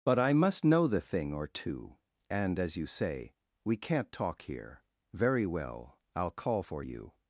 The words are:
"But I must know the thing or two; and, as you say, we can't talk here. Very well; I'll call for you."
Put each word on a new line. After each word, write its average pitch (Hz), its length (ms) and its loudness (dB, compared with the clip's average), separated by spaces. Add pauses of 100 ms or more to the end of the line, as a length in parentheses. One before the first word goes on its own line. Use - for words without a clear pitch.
"But 127 140 4
I 131 160 4
must 175 320 4
know 160 220 6
the 104 140 2
thing 76 320 -4
or 73 140 -4
two; - 500 -8 (320)
and, 95 280 0
as 90 180 -2
you 82 100 -4
say, 71 480 -6 (300)
we 110 140 0
can't 143 340 -2
talk 87 320 -4
here. 58 400 -12 (300)
Very 120 320 2
well; 65 540 -6 (160)
I'll 87 160 0
call 110 320 -2
for 78 220 -8
you." 60 320 -10 (180)